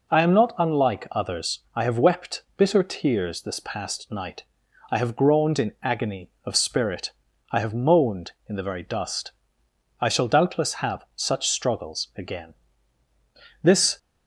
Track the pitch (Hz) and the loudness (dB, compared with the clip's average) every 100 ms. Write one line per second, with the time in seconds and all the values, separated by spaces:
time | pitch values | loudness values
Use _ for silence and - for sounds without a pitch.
0 | _ 160 170 190 233 - 165 147 131 95 | _ 4 6 6 4 2 0 2 2 0
1 | - 110 101 87 - - _ - 117 117 | -4 -4 -4 -4 -6 -8 _ -4 -2 4
2 | 160 170 - - _ - 196 208 185 - | 4 2 -8 -14 _ 0 2 2 0 -2
3 | 147 110 87 85 131 - - 107 95 - | 0 0 -2 -6 -8 -8 -8 -10 -8 -10
4 | - 104 90 - _ _ _ _ - 110 | -8 -10 -8 -12 _ _ _ _ -6 -2
5 | 120 113 139 151 156 147 107 _ 127 120 | -2 2 4 4 2 0 -2 _ -4 -2
6 | 110 95 87 _ - - - 139 110 87 | -4 -6 -14 _ -4 -2 -2 -2 -2 -4
7 | - _ _ _ _ 113 110 113 135 170 | -10 _ _ _ _ -2 -2 0 4 6
8 | 127 95 87 _ - 101 95 92 82 110 | 4 -2 -10 _ -8 -6 -4 -6 -6 -6
9 | - - - _ _ _ _ _ _ _ | -6 -8 -12 _ _ _ _ _ _ _
10 | 120 - 123 147 175 - 151 - 123 95 | -2 0 4 4 4 0 -4 -4 -6 -6
11 | _ - - 135 - - 131 107 80 78 | _ -10 -4 -2 -2 -2 -2 -2 -6 -10
12 | - - 87 90 82 - _ _ _ _ | -10 -12 -10 -10 -12 -20 _ _ _ _
13 | _ _ _ _ - _ 156 196 - - | _ _ _ _ -20 _ 4 4 2 -2
14 | _ _ | _ _